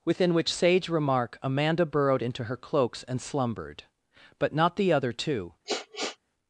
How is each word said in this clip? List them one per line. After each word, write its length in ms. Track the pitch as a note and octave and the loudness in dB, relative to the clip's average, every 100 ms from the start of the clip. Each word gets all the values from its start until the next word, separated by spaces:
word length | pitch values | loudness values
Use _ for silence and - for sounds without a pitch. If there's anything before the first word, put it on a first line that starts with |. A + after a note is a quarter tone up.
Within 300 | - E3+ F3+ | -2 2 2
which 180 | E3+ D3+ | 2 0
sage 380 | - F3+ F#3 E3 | 2 2 2 2
remark, 480 | E3 C#3+ C3 A#2+ - | 0 2 0 0 -4
Amanda 420 | C#3 C3+ D3+ E3 | -4 0 0 2
burrowed 380 | E3 D3 C#3 C3 | 2 2 2 2
into 220 | B2 B2 | 0 -4
her 120 | A2+ B2+ | -6 -8
cloaks 460 | - D3+ A#2+ - | -2 2 2 -2
and 180 | - B2+ | -6 -6
slumbered. 640 | - C#3+ A#2+ F#2+ D2 D2 _ _ _ _ - _ | -4 -2 -2 -4 -10 -14 _ _ _ _ -20 _
But 140 | C#3 | -2
not 220 | D3 E3+ | 2 0
the 160 | - F#3+ | 2 2
other 220 | D3 B2+ | 4 2
two. 400 | A2+ - B2 E2+ _ - - - - - - _ _ | -4 -4 -4 -4 _ -8 -8 -8 -10 -10 -10 _ _